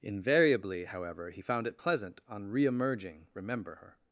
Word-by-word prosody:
Invariably, 100 - +4
however, 85 -1 -8
he 95 - -14
found 120 +3 -1
it - - -7
pleasant 105 - -2
on 105 -3 -11
re 130 +8 +2
emerging 115 - -2
remember 105 +3 -7
her. - - -23
100 Hz, 160 wpm, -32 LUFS, 90-125 Hz, -, Invariably